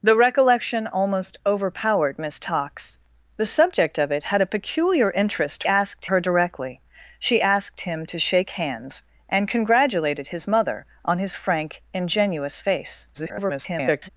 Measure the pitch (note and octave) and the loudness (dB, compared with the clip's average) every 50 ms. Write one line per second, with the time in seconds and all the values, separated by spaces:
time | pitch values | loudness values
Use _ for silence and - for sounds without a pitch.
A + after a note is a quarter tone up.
0 | - G#3+ A3 A3 A#3+ B3 B3 C#4 C4 B3+ B3 A#3+ - - - A3+ A3 - - F#3+ | 6 4 6 6 6 4 6 4 6 6 4 4 0 -4 -4 -6 -6 -4 -2 -2
1 | G3 G3+ G3 F#3+ F#3 - - - _ G3+ G#3 G3 G3 F#3 F3+ - - A3 G#3+ F#3 | -2 0 -2 -4 -4 -6 -12 -4 _ -2 -2 0 -2 -4 -4 -2 0 0 2 2
2 | D3+ C#3 C#3 - D#3+ D3+ - - - - F3 D3+ C#3+ C#3+ _ - - - - - | 2 0 -2 -4 -8 -6 -6 -6 -6 -2 -2 -2 -2 -4 _ -6 -6 -6 -6 -8
3 | _ _ _ _ _ _ _ - A3 G#3 - - D#4+ F#4 - - E3+ D3+ - - | _ _ _ _ _ _ _ -2 -2 0 4 4 4 4 4 2 0 2 2 -2
4 | D3 C#3 C#3+ D3 - - G3+ G3+ F#3+ - - G#3 - - - D#4 E4 F#4 F#4 D4+ | 0 0 0 -4 -2 -2 0 0 0 0 -2 -6 -6 -4 -2 0 0 2 2 2
5 | A3+ F#3+ - F#3+ G#3 G#3 - - D3+ D3 - - - - G3 G3 G3+ - - - | 2 2 2 0 0 0 0 -2 -2 -2 -2 -2 0 2 2 2 2 0 -4 -4
6 | - - F#3+ F#3 F3+ F#3 F3 F3 F3 F3+ - - C3 C3 B2 _ _ _ _ - | -2 0 0 0 2 2 2 2 2 0 -2 -8 -8 -8 -10 _ _ _ _ -20
7 | - - - _ - - A#3+ - - G3 G3 G3+ G3 - - - - F3+ E3 D#3+ | -20 -20 -14 _ 0 2 2 2 4 4 2 2 2 -2 -4 -4 -6 -4 -4 -4
8 | D#3+ - - E3 - - - F3+ F#3+ - - - E3+ C#3+ B2 A2+ A#2+ C3+ - - | -6 -6 -4 -2 -2 2 2 2 2 0 -6 -6 -4 -4 -6 -8 -10 -10 -12 -12
9 | _ _ _ _ _ - - G3 G#3 G3+ - A#3 A3 G#3+ A#3 B3 C#4 C#4 A3 E3+ | _ _ _ _ _ -2 -2 0 0 0 0 -2 2 4 4 4 4 4 2 0
10 | D#3 D3 D3 C#3 C3+ - - E3+ - G3+ G#3+ A3+ G#3 C3 G#2+ G2+ G2+ _ - - | 0 0 -2 -2 -6 -8 -8 -6 -2 2 2 2 2 0 -4 -6 -10 _ -20 -8
11 | - - F3 F3 G3 F#3+ - - - G3 F3 D#3 D#3 - - - _ _ - F#3 | -2 -2 -2 0 0 -2 -4 -2 0 0 0 0 -2 -6 -10 -18 _ _ -6 -4
12 | F3+ E3+ - G#3+ G#3 G3+ F3 D3+ C#3 C#3+ - - - G3+ F#3 C#3 - - - - | -2 0 2 2 2 2 0 -2 -4 -4 -4 -2 -2 -2 -2 -2 -2 -6 -6 -6
13 | - _ _ - D#3+ - - G3+ G3 F#3+ C#3+ C#3 - - F3 D#3+ C3+ B2+ D3+ C#3+ | -8 _ _ -10 -8 -8 -6 -4 -4 -4 -4 -4 -6 -6 -4 -2 0 0 0 0
14 | - - _ | -2 -8 _